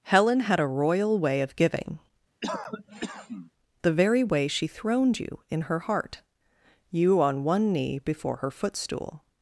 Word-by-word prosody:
Helen 225 +6 +5
had 195 -8 +2
a 150 - +2
royal 175 +11 +1
way 140 -5 +1
of 135 0 -4
giving. 165 +1 0 1.8
The 175 - +4
very 215 +10 +4
way 150 - +1
she 160 - -1
throned 235 +7 +1
you - - -9
in 160 0 -3
her 160 0 -3
heart, 210 +5 -4 0.7
you 180 +1 +4
on 140 -1 +1
one 195 +6 +2
knee 135 -4 -2
before 155 +3 -4
her 135 - -4
footstool. 160 -2 -6
170 Hz, 145 wpm, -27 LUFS, 150-210 Hz, 1.8 s, Helen